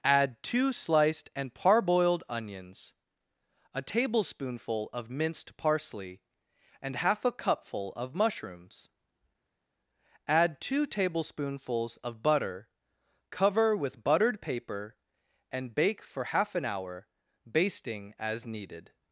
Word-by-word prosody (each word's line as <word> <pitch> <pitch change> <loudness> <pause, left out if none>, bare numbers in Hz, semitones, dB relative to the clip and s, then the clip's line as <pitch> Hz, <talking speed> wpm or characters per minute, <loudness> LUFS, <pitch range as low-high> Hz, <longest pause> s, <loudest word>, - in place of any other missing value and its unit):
Add 140 -4 +5
two 260 +2 +2
sliced 155 -6 +3
and 135 -3 -5
parboiled 180 -4 +5
onions, 100 -6 -7 0.8
a 135 - -4
tablespoonful 135 - -1
of 120 -1 -7
minced 160 +4 -2
parsley, 145 - -1 0.6
and 135 -1 -5
half 180 +9 +2
a 250 - +4
cupful 100 - -2
of 125 +4 -7
mushrooms. 95 - -2 1.4
Add 160 -1 +4
two 285 +2 +1
tablespoonfuls 140 - -2
of 115 -2 -9
butter, 115 -10 +1 0.6
cover 210 +3 +4
with 130 - -5
buttered 210 - +4
paper, 105 -4 -6 0.5
and 130 -2 -6
bake 200 +8 +2
for - - -6
half 205 -2 0
an 175 - -1
hour, 95 -2 -5 0.4
basting 115 - 0
as 110 +2 -3
needed. 105 -7 -10
140 Hz, 110 wpm, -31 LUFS, 115-180 Hz, 1.4 s, Add